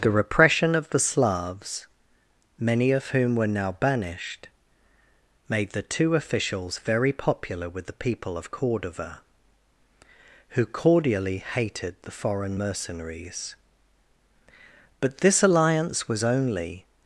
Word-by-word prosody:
The 115 Hz, -, +4 dB
repression 160 Hz, +10 st, +6 dB
of 160 Hz, -1 st, 0 dB
the 145 Hz, -, +2 dB
Slavs, 100 Hz, -, 0 dB, 0.7 s
many 115 Hz, +3 st, +2 dB
of 135 Hz, 0 st, 0 dB
whom 125 Hz, -3 st, +2 dB
were 110 Hz, -2 st, +1 dB
now 100 Hz, -2 st, -2 dB
banished, 100 Hz, -5 st, -3 dB, 1.0 s
made 105 Hz, -3 st, -1 dB
the 100 Hz, -, -4 dB
two 160 Hz, +9 st, +1 dB
officials 100 Hz, -, -2 dB
very 115 Hz, +5 st, +1 dB
popular 85 Hz, -9 st, -4 dB
with 90 Hz, +2 st, -11 dB
the -, -, -14 dB
people 110 Hz, -8 st, -4 dB
of 85 Hz, -, -10 dB
Cordova, 110 Hz, -, -5 dB, 1.3 s
who 120 Hz, -2 st, +1 dB
cordially 110 Hz, -, +2 dB
hated 115 Hz, +1 st, -5 dB
the -, -, -14 dB
foreign 100 Hz, -1 st, -4 dB
mercenaries. 85 Hz, -4 st, -7 dB, 1.4 s
But 135 Hz, 0 st, -2 dB
this 190 Hz, +2 st, +6 dB
alliance 165 Hz, -3 st, +4 dB
was 115 Hz, -1 st, -2 dB
only 100 Hz, -8 st, -1 dB
115 Hz, 115 wpm, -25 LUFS, 95-135 Hz, 1.4 s, repression